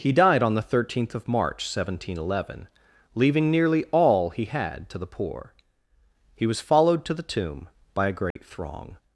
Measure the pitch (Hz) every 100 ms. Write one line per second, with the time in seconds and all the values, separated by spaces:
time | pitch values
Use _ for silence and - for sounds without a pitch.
0 | 139 135 185 139 117 110 - 123 117 131
1 | 113 120 - 120 80 - - - 92 90
2 | - 85 82 98 - - - _ _ _
3 | _ 113 135 151 156 165 165 160 - 160
4 | 160 98 85 - 110 143 87 65 - -
5 | 87 - 92 - - _ _ _ _ _
6 | _ _ _ _ 113 113 - 151 165 165
7 | - 165 - - 87 71 - _ _ -
8 | 98 92 92 - - - 76 73 - -
9 | _